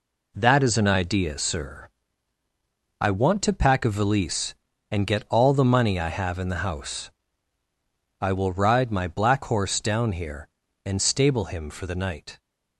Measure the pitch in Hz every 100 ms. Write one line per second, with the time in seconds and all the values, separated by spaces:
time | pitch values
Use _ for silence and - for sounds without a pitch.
0 | _ _ _ 101 117 143 131 110 101 95
1 | 87 104 85 71 - 87 69 - - _
2 | _ _ _ _ _ _ _ _ _ _
3 | 104 98 135 202 - 196 135 131 120 101
4 | 101 104 85 - - - _ _ _ 104
5 | 101 104 - 110 131 139 127 123 113 92
6 | 82 - 92 87 92 90 98 76 - -
7 | - _ _ _ _ _ _ _ _ _
8 | _ _ 95 98 95 90 101 123 123 101
9 | 90 - 110 139 - 110 95 - 110 110
10 | 117 85 80 76 80 _ _ _ 98 95
11 | - - 139 123 92 87 76 - 90 90
12 | 95 78 - - _ _ _